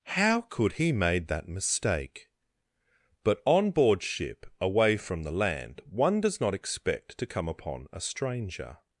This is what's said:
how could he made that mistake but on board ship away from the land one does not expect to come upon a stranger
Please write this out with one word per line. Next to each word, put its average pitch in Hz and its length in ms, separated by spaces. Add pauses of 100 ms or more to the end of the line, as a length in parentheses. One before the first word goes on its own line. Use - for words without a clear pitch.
how 220 380
could 110 320
he 165 180
made 87 360
that 78 200
mistake 85 800 (920)
but 107 220
on 190 260
board 113 300
ship - 440 (140)
away 107 380
from 85 260
the 73 80
land 78 580
one 156 320
does 202 200
not 104 120
expect - 640
to - 80
come 87 220
upon 69 460
a 85 80
stranger 107 760 (220)